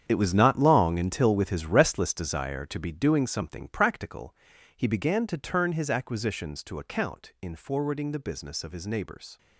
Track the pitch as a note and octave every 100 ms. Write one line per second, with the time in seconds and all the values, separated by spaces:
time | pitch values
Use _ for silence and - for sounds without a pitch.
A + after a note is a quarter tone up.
0 | - G2 G2 G2 B2 B2+ D3 C#3+ E2+ E2+
1 | F2+ - A#2+ G2+ F#2+ F2+ D#2 A2 D#3 -
2 | E2+ - D#2 D2 C2+ C2+ D2 - E2 D#2+
3 | C#3+ D#3 B2 - E2+ A#1+ - - A3 -
4 | G2+ - A#1+ _ _ - _ _ A#2 G#2
5 | D3 G#3 A#3 D3+ - F3+ F3 E3 D3 B2
6 | - A2+ A2 - D#2+ D2 - D#2 - -
7 | C3+ - - _ F2+ E2 - C#3 D3 C#3+
8 | D3 D3 G#2+ C#2+ D2 - D#2+ F2 F#2+ A2
9 | - - - - _